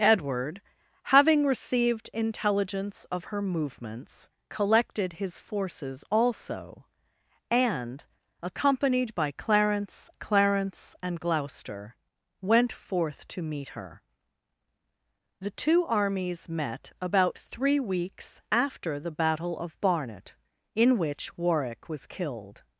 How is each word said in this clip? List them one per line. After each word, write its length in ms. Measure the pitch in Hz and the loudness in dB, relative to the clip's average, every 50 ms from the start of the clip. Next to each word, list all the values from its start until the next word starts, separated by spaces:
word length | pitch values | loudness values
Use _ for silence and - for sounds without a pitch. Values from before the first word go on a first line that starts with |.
Edward, 600 | 220 220 226 185 151 139 127 123 127 147 175 202 _ _ _ _ _ _ _ _ _ | 6 6 4 4 2 -2 -2 -2 -2 -4 -6 -10 _ _ _ _ _ _ _ _ _
having 420 | - 269 277 285 311 311 294 285 | 6 6 6 8 8 4 4 4
received 640 | 277 262 - - - 262 247 240 240 233 226 _ - | 2 0 0 -2 0 0 2 2 2 0 -2 _ -8
intelligence 920 | - 226 220 226 214 - - 208 202 202 202 196 - 196 196 202 - - - - | -4 -2 -2 -2 -2 0 0 2 2 2 0 0 -2 -4 -4 -4 -8 -10 -8 -6
of 140 | - 180 - | -6 -6 -4
her 160 | - 214 208 | -6 -4 -4
movements, 880 | 202 190 175 160 151 139 - - 120 107 110 117 143 - - - - _ _ _ _ _ | -2 0 0 0 -2 -2 -4 -8 -8 -8 -8 -8 -10 -12 -14 -14 -14 _ _ _ _ _
collected 640 | - - 208 202 214 233 240 _ _ - 190 180 - | -2 -2 2 4 4 4 2 _ _ -4 -4 -4 -4
his 260 | - 202 185 - - | -6 -6 -6 -6 -8
forces 640 | - - 214 202 196 175 - - 147 135 135 127 - _ | -10 -6 -4 -4 -4 -4 -6 -6 -6 -6 -6 -8 -4 _
also, 760 | 208 220 240 247 226 - - - 120 95 85 87 95 - - _ _ _ _ _ _ _ _ _ _ _ _ _ | 2 2 2 2 0 -2 -6 -6 -6 -6 -8 -12 -16 -18 -20 _ _ _ _ _ _ _ _ _ _ _ _ _
and, 520 | 226 247 254 233 180 131 123 117 123 143 - _ _ _ _ _ _ _ | 0 2 2 2 0 -2 -4 -6 -8 -10 -12 _ _ _ _ _ _ _
accompanied 720 | - 180 _ - - 285 269 - 285 269 254 254 254 220 - | -8 -8 _ 2 2 2 2 4 2 2 2 0 -2 -2 -2
by 160 | - 156 147 | -2 -2 -2
Clarence 800 | - - - - 214 208 208 208 208 208 202 - - - - - | -2 -6 0 2 4 4 4 2 0 -2 -4 -6 -8 -12 -12 -14
Clarence 840 | _ _ - - 214 202 202 202 202 196 196 196 - - - - - _ | _ _ -4 2 2 4 4 4 2 2 0 -4 -6 -10 -14 -14 -12 _
and 160 | - 180 175 160 | -6 -4 -4 -2
Gloucester, 800 | - 175 165 156 139 143 - - - - 107 101 104 110 - _ _ _ _ _ _ _ _ _ | 0 0 0 0 -2 -4 -8 -10 -10 -8 -8 -8 -10 -12 -16 _ _ _ _ _ _ _ _ _
went 300 | - 185 220 233 247 233 | 2 4 6 6 6 2
forth 560 | - - - - 190 180 165 151 147 - - - | -2 -12 -8 -2 0 0 0 0 -2 -8 -12 -8
to 140 | - 185 | -6 -4
meet 280 | 165 156 151 143 135 - | -4 -4 -4 -6 -6 -8
her. 320 | - 120 95 85 82 104 _ _ _ _ _ _ _ _ _ _ _ _ _ _ _ _ _ _ _ _ _ _ _ _ _ _ _ _ | -8 -10 -10 -10 -12 -18 _ _ _ _ _ _ _ _ _ _ _ _ _ _ _ _ _ _ _ _ _ _ _ _ _ _ _ _
The 100 | 190 202 | -8 -6
two 340 | _ - - 302 330 349 349 | _ 0 2 4 4 4 4
armies 640 | - 233 208 202 196 196 190 185 180 175 170 - - | 4 2 2 2 2 0 0 -2 -2 -4 -6 -6 -4
met 440 | 165 165 147 120 113 - - - - _ | -2 -2 -2 -2 -4 -6 -8 -14 -8 _
about 340 | 185 175 175 196 185 180 - | -2 2 4 4 4 4 2
three 440 | - - - - 226 254 277 285 285 | -4 -18 -16 -6 0 2 2 2 2
weeks 600 | 254 202 190 180 175 190 _ - - - - - _ _ | 0 0 0 0 0 -2 _ -12 -14 -12 -12 -14 _ _
after 480 | 208 233 269 277 - - - 170 147 143 | 0 0 0 0 -4 -6 -4 -4 -4 -4
the 100 | 151 170 | -4 -6
battle 480 | 151 - 165 160 160 151 165 175 175 - | -2 2 2 2 2 0 -2 -4 -4 -4
of 200 | 170 160 - _ | -6 -8 -6 _
Barnet, 560 | - 190 180 160 139 120 107 - _ - - _ _ _ _ _ _ _ _ | 2 2 2 2 -2 -4 -8 -12 _ -18 -20 _ _ _ _ _ _ _ _
in 200 | 214 233 254 262 | 4 4 4 6
which 400 | 208 170 147 147 - - - - | 4 2 0 -2 -4 -6 -8 -6
Warwick 520 | - 170 175 170 151 135 120 117 _ - - | -2 2 2 2 2 0 -2 -6 _ -8 -8
was 180 | 160 147 - | -8 -8 -8
killed. 560 | - - - 185 147 123 110 101 98 104 - _ _ _ | -12 -6 -4 -4 -4 -4 -6 -10 -12 -16 -20 _ _ _